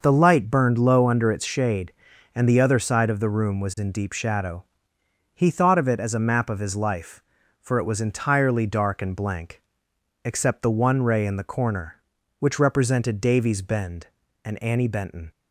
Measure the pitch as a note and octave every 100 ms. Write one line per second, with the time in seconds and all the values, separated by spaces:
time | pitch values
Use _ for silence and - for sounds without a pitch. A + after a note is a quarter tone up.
0 | D3 C#3 E3+ E3 G#2 C3+ B2+ A#2 B2 B2+
1 | B2 A#2+ A2+ G2 - - B2+ G2+ F2+ _
2 | _ - _ A2+ B2 A#2+ C3 B2+ - A#2
3 | A2+ G#2 G#2+ G#2+ G#2+ G2 G2 F#2+ G2+ G2+
4 | G2+ - A2+ G#2 F#2 E2+ - _ _ _
5 | _ _ _ _ F3+ - F3+ F#3 C3 A#2
6 | A2+ A2+ A2+ A#2 A#2+ G2 G#2 G2+ G#2+ F2+
7 | - - _ _ _ _ - B2 A2 G#2
8 | A2 - - C#3+ C3+ A#2+ A2 G#2+ G2+ G2
9 | F#2+ F#2 G2+ F2 E2 - _ _ _ _
10 | _ _ A#2+ - C3 - A#2+ A2 B2+ C3
11 | A#2+ A2 G#2 G2 F#2+ - A#2+ G2 D#2+ -
12 | _ _ _ _ C#3+ - C#3 C#3+ A#2+ B2+
13 | A#2 G#2 A#2+ B2 A#2 G2 F#2+ A2 F#2 E2+
14 | - _ _ _ G#2+ G#2+ A2+ A#2 B2 G#2
15 | G2 E2+ D#2+ _ _